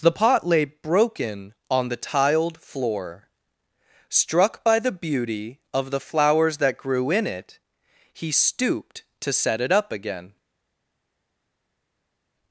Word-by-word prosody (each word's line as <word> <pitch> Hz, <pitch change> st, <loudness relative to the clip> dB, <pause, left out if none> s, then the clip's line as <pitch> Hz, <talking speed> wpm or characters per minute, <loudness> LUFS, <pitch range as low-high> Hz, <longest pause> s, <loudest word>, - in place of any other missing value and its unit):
The 170 Hz, +1 st, +6 dB
pot 220 Hz, +1 st, +2 dB
lay 165 Hz, -3 st, +4 dB
broken 150 Hz, -, -2 dB, 0.2 s
on 130 Hz, -1 st, +1 dB
the 120 Hz, -, -4 dB
tiled 160 Hz, +4 st, +1 dB
floor. 105 Hz, -10 st, -6 dB, 0.8 s
Struck 185 Hz, +7 st, +3 dB
by 225 Hz, 0 st, +5 dB
the 255 Hz, +2 st, -1 dB
beauty 125 Hz, -, -5 dB
of 135 Hz, 0 st, -2 dB
the 135 Hz, -, -1 dB
flowers 155 Hz, +2 st, +2 dB
that 135 Hz, -4 st, +1 dB
grew 130 Hz, 0 st, -2 dB
in 210 Hz, +4 st, +1 dB
it, 445 Hz, +1 st, -10 dB, 0.5 s
he 160 Hz, -2 st, -7 dB
stooped -, -, +1 dB, 0.2 s
to -, -, -3 dB
set 110 Hz, -, +1 dB
it 125 Hz, +9 st, +1 dB
up 210 Hz, +1 st, +2 dB
again. 100 Hz, -3 st, -7 dB
150 Hz, 125 wpm, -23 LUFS, 125-170 Hz, 0.8 s, The